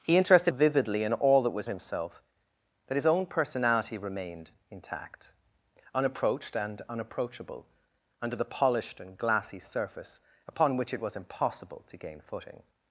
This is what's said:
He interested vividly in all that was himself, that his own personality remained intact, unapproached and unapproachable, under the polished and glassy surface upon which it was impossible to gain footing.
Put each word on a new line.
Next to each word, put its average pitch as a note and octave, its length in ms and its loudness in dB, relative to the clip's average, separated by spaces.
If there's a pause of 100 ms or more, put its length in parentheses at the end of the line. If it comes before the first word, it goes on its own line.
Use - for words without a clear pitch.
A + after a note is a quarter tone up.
He E3 160 4
interested F3+ 340 8
vividly C3 560 4
in G#2+ 100 0
all C3+ 300 6
that A#2+ 80 2
was G2 160 -4
himself, F#2 560 -6 (640)
that - 80 -4
his D3 120 2
own F3+ 200 4
personality A#2+ 720 0
remained F#2 540 -8 (200)
intact, - 640 -12 (640)
unapproached C3 600 0
and G#2 340 -4
unapproachable, A2+ 760 -6 (560)
under A#2 160 -4
the A#2 80 -2
polished - 560 0
and F#2+ 160 -16
glassy G#2+ 420 -2
surface - 640 -8 (260)
upon C#3+ 300 2
which B2+ 160 -4
it A2 80 -6
was G#2 160 -4
impossible - 720 -6
to - 100 -18
gain D#2 240 -12
footing. - 420 -12 (280)